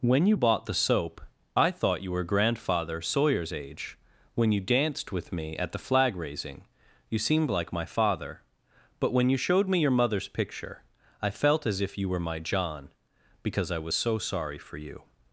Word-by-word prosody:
When 130 Hz, +7 st, +5 dB
you 215 Hz, +2 st, +6 dB
bought 115 Hz, -, +3 dB
the -, -, -4 dB
soap, -, -, +1 dB, 0.3 s
I -, -, +5 dB
thought -, -, 0 dB
you 95 Hz, -1 st, -6 dB
were 90 Hz, 0 st, -1 dB
grandfather 90 Hz, -5 st, 0 dB
Sawyer's 90 Hz, -, +1 dB
age; 70 Hz, -1 st, -8 dB, 0.4 s
when 115 Hz, -2 st, +3 dB
you 105 Hz, -, +3 dB
danced 130 Hz, +9 st, +1 dB
with 90 Hz, -3 st, -5 dB
me 80 Hz, -2 st, -6 dB
at -, -, -3 dB
the -, -, -7 dB
flag 130 Hz, -5 st, +3 dB
raising, 75 Hz, -4 st, -7 dB, 0.5 s
you 110 Hz, -, 0 dB
seemed 155 Hz, +8 st, +2 dB
like 85 Hz, -1 st, -1 dB
my 85 Hz, -1 st, -3 dB
father; 100 Hz, -3 st, -1 dB, 0.6 s
but -, -, 0 dB
when 125 Hz, 0 st, +4 dB
you 135 Hz, -, +4 dB
showed 185 Hz, +9 st, +2 dB
me 190 Hz, -1 st, +3 dB
your 150 Hz, -4 st, +3 dB
mother's 120 Hz, -6 st, +2 dB
picture, -, -, -6 dB, 0.4 s
I 105 Hz, -, 0 dB
felt 145 Hz, +7 st, +2 dB
as 100 Hz, -3 st, 0 dB
if 100 Hz, +1 st, -4 dB
you 100 Hz, -1 st, -1 dB
were 90 Hz, 0 st, -1 dB
my 85 Hz, -2 st, -3 dB
John, 80 Hz, -4 st, -3 dB, 0.5 s
because -, -, -2 dB
I 85 Hz, -, -1 dB
was 80 Hz, 0 st, -3 dB
so 115 Hz, -2 st, +2 dB
sorry 80 Hz, -8 st, -3 dB
for 75 Hz, -, -13 dB
you." 75 Hz, 0 st, -11 dB
100 Hz, 190 wpm, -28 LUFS, 85-125 Hz, 0.6 s, you